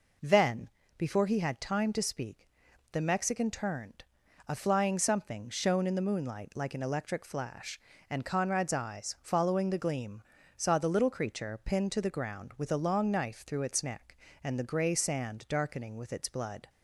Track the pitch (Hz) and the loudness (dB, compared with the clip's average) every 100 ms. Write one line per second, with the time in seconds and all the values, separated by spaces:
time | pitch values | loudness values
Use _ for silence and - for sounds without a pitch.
0 | _ _ 147 202 147 117 117 _ _ - | _ _ 6 8 8 2 -10 _ _ -4
1 | 165 196 202 220 165 127 - 196 214 214 | 2 2 4 2 2 -2 -2 0 0 0
2 | 202 - 110 - _ _ _ _ _ 160 | -2 -4 -8 -10 _ _ _ _ _ -2
3 | 160 185 - 240 233 - 202 147 104 - | 0 0 0 0 -2 0 -2 -2 -6 -16
4 | - _ _ - - 147 202 196 196 190 | -20 _ _ -18 -8 -2 2 4 4 2
5 | - 208 - 110 117 - 190 185 185 190 | 2 0 -2 -10 -8 0 2 4 2 0
6 | 190 196 131 104 104 - 139 135 131 147 | 0 0 -2 -6 -8 -6 -4 -2 -2 -2
7 | - 170 - 143 123 - - - - - | -2 -6 -4 -6 -6 -8 -12 -14 -18 -20
8 | - 139 127 185 185 190 180 147 113 104 | -6 -6 -2 0 2 0 0 0 -2 -6
9 | - - - 170 175 185 190 185 170 143 | -8 -10 0 2 4 2 2 0 0 -2
10 | 110 104 - - - - - 165 165 190 | -4 -10 -16 -20 -20 -4 2 4 4 4
11 | 254 - 123 - 110 110 - 196 196 220 | 2 2 -4 -2 -6 -6 0 0 2 0
12 | 190 160 117 101 98 - 147 151 170 196 | -2 -2 -4 -6 -10 -8 -2 0 2 2
13 | 214 202 120 - - 143 135 - 139 110 | 2 0 -2 -8 -6 -4 0 -2 -2 -8
14 | - - - - 143 127 123 156 165 170 | -12 -20 -20 -8 -2 -2 0 0 2 2
15 | - 139 117 107 - 147 147 135 113 110 | 0 0 -2 -8 -2 -2 -2 -6 -8 -8
16 | 120 110 - 127 110 104 - _ | -8 -6 -6 -4 -6 -8 -14 _